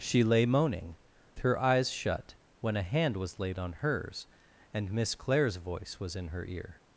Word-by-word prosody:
She 125 -2 +4
lay 115 +1 +6
moaning, 130 - +2 0.4
her 125 -1 +2
eyes 130 0 +4
shut, 130 - -3 0.3
when 110 -2 -1
a 100 - 0
hand 145 - +1
was 95 +2 -6
laid 95 -1 -3
on 90 -1 -5
hers, 80 - -3 0.5
and 105 -2 -3
Miss 115 0 0
Clare's 130 -6 +2
voice 90 -1 -8
was 95 -4 -6
in 90 -3 -7
her 90 +1 -7
ear. 90 -2 -10
105 Hz, 180 wpm, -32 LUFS, 90-130 Hz, 0.5 s, lay